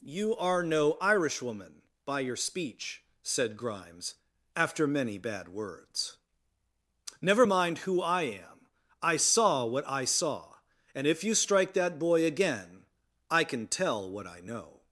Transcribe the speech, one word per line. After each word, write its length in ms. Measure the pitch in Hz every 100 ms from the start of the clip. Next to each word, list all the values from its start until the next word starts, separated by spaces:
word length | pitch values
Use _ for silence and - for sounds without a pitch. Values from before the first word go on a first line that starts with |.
"You 320 | 139 165 214 226
are 260 | 180 180
no 300 | 170 156 147
Irishwoman, 880 | 165 190 208 151 - 123 104 87 76 _ _
by 160 | - 139
your 140 | 127
speech," 680 | 117 - 190 151 - - - _ _
said 340 | - - 117
Grimes, 600 | 107 120 101 85 87 - - _ _ _
after 320 | - 160 - 147
many 320 | 143 120 101
bad 320 | 113 101 87
words. 680 | 95 101 80 - - - - _ _ _ _ _ _ _ _ - -
"Never 260 | 175 208
mind 340 | 226 185 175 156
who 220 | 190 180
I 220 | 175 180
am. 460 | 147 95 87 - _ _ _ _
I 140 | 165 160
saw 500 | - 226 214 139 117
what 180 | 131 147
I 160 | 135
saw; 540 | 131 - 165 104 80 - _ _ _
and 140 | 143 143
if 160 | 160
you 100 | 208
strike 380 | 220 - 196 185
that 260 | 190 175 156
boy 260 | 170 170
again, 640 | 160 143 190 113 90 95 _ _ _ _ _
I 140 | 165
can 240 | 160 123 110
tell 420 | - 185 113 95
what 200 | 101 90
I 100 | 87
know." 440 | 90 117 78 - _